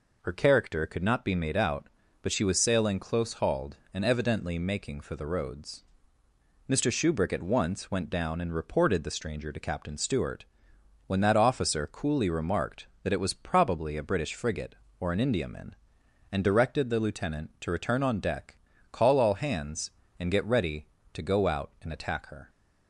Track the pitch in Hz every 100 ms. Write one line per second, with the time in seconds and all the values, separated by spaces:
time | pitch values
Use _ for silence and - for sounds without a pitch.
0 | _ _ - 87 147 131 - 80 80 85
1 | 95 120 - 92 78 85 98 71 - _
2 | _ _ 95 - 101 95 - 117 110 95
3 | - 117 113 - 98 69 71 - _ 92
4 | 101 120 117 107 87 85 87 101 - 73
5 | - 71 73 87 65 71 76 - _ _
6 | _ _ _ _ _ _ - 135 131 -
7 | 156 131 87 78 85 120 82 98 - 95
8 | 80 87 82 82 87 82 - - 170 90
9 | 78 - 80 76 76 73 - 73 - 73
10 | - 131 73 - - _ _ - _ _
11 | _ 95 104 110 117 - 90 78 73 -
12 | 147 147 95 82 80 98 60 - - _
13 | 92 95 92 - - 185 151 82 78 76
14 | 76 95 78 - 120 90 64 - _ _
15 | 87 90 139 95 64 50 - - _ _
16 | _ _ _ 98 98 104 127 147 127 113
17 | 110 - 87 76 78 _ - 85 - 123
18 | 139 104 85 69 - _ _ _ _ -
19 | 117 139 113 98 147 92 73 78 - _
20 | _ _ 87 98 101 120 85 76 - _
21 | _ - 82 101 92 73 71 _ 85 76
22 | - 78 - 71 65 _ _ _